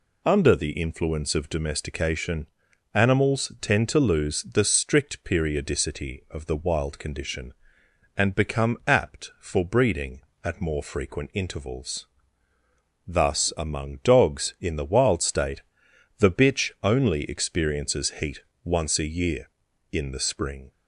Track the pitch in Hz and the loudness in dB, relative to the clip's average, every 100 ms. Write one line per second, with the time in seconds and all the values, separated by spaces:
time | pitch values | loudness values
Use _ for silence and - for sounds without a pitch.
0 | _ _ - 208 151 80 76 - 80 - | _ _ 2 6 6 6 2 -2 -4 -2
1 | 80 78 73 80 73 80 78 73 - - | -2 -2 -2 -2 -2 -4 -2 -4 -8 -4
2 | 82 78 - 82 73 _ _ _ _ 104 | -2 -2 -4 -6 -6 _ _ _ _ 2
3 | 120 131 139 139 - - - 104 113 156 | 4 4 4 0 -4 -10 0 2 4 2
4 | 123 80 73 - 110 107 104 - - 151 | 4 2 0 -4 -2 0 2 0 4 2
5 | - - - 87 80 73 71 73 - - | 2 -14 -2 0 2 -2 -2 -2 -4 -6
6 | 69 64 _ 78 76 78 87 80 71 - | -10 -10 _ -12 -4 -2 0 0 -2 -6
7 | 76 71 69 - 62 - - _ _ _ | -8 -8 -8 -10 -12 -18 -20 _ _ _
8 | _ - 98 98 104 - 113 120 - 127 | _ 0 0 2 0 2 0 0 0 0
9 | - - - _ - 98 87 120 127 76 | 0 -16 -20 _ -2 -2 2 2 2 0
10 | 67 64 _ _ 90 - 82 73 - - | -6 -12 _ _ -8 -4 -4 -4 -4 -8
11 | 67 - 73 104 92 - 67 64 - - | -6 -8 -6 -6 -6 -8 -10 -12 -10 -12
12 | - _ _ _ _ _ _ _ _ _ | -12 _ _ _ _ _ _ _ _ _
13 | - 87 73 73 - - 78 73 69 69 | -4 2 2 2 -4 -4 -6 -6 -8 -2
14 | - 127 87 71 - - 90 76 73 107 | 6 6 6 2 -10 -6 -6 -4 0 2
15 | 131 85 - - 69 69 _ _ _ _ | 4 2 0 -2 -4 -6 _ _ _ _
16 | _ _ 98 87 135 131 - _ 101 127 | _ _ 2 6 4 4 -6 _ 0 2
17 | 123 76 - - - 87 78 73 69 71 | 2 0 -4 -6 -4 0 0 -2 -4 -4
18 | 67 - 78 67 _ _ 85 85 78 - | -6 -4 -6 -6 _ _ -2 -2 0 -2
19 | 78 82 87 65 - _ _ _ _ 80 | -2 -2 -2 -2 -10 _ _ _ _ -6
20 | 69 65 - - 69 69 65 _ | -4 -4 -6 -4 -6 -6 -16 _